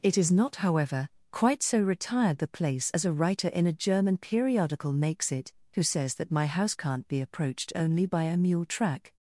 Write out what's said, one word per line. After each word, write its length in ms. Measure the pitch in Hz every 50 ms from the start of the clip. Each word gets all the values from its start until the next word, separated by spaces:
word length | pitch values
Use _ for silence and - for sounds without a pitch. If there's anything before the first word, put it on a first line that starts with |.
| -
It 140 | 202 -
is 140 | 202 175 160
not, 240 | 180 185 233 277 -
however, 520 | - 202 185 165 156 147 135 139 131 135 - _ - - _
quite 320 | - - 220 240 285 -
so 180 | - - - 220
retired 600 | 202 190 185 - - - 233 247 240 190 147 -
the 80 | 160
place 440 | - - - 170 147 131 127 - - -
as 100 | 175 175
a 80 | 185
writer 380 | 156 147 165 175 196 - - 175
in 180 | - 175 170
a 60 | 175 156
German 440 | - - 196 190 196 196 196 190
periodical 760 | 180 - - 214 226 254 262 254 214 170 143 147 - - 143 139
makes 360 | 143 151 156 160 - - -
it, 220 | 143 131 131 - _ - - _
who 100 | _ 202
says 320 | 165 - - 160 135 131 -
that 160 | - 160 -
my 140 | 160 151 151
house 300 | 147 143 180 202 214 -
can't 340 | - - 143 131 127 - _
be 140 | 143 135
approached 500 | 131 - - - 160 131 127 - - - -
only 300 | 170 165 160 165 170 190
by 200 | 185 - 165 160
a 120 | 160 170
mule 300 | 175 180 180 175 170 170
track! 480 | - - - 233 185 135 - _ - _ _ _ _ _